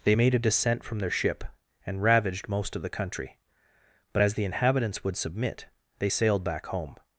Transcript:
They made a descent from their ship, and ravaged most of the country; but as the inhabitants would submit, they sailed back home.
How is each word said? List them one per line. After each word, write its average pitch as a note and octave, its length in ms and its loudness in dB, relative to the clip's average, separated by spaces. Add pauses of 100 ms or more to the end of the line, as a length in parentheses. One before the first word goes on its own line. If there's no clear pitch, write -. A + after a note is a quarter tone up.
They G#2+ 120 6
made A#2+ 220 4
a A#2+ 40 2
descent A#2 440 0
from A2 160 -6
their F#2 120 -2
ship, - 340 -2 (400)
and F#2+ 180 -4
ravaged G#2+ 460 2
most G2+ 260 -2
of E2+ 80 -4
the F#2 60 -6
country; - 500 -6 (760)
but G#2+ 100 4
as G#2 140 4
the G#2 100 0
inhabitants B2 580 0
would F#2+ 140 -2
submit, G2+ 480 -4 (340)
they G#2 100 2
sailed G2+ 360 2
back E2 240 -4
home. E2 300 -6 (220)